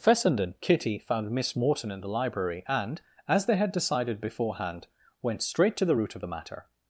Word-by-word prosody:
Fessenden 170 - +4
Kitty 135 - +3
found 110 0 -2
Miss 125 +2 -1
Morton 125 -3 +1
in 95 -1 -8
the 100 - -9
library, 100 -6 -2
and, 135 - -1 0.3
as 195 0 +4
they 230 - +4
had 205 +1 +2
decided 125 - 0
beforehand, 110 -6 -4 0.3
went - - -1
straight 200 +6 +3
to 195 - +3
the 165 - +4
root 110 -3 0
of - - -12
the - - -7
matter. 80 -2 -9
120 Hz, 190 wpm, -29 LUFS, 100-170 Hz, 0.3 s, Fessenden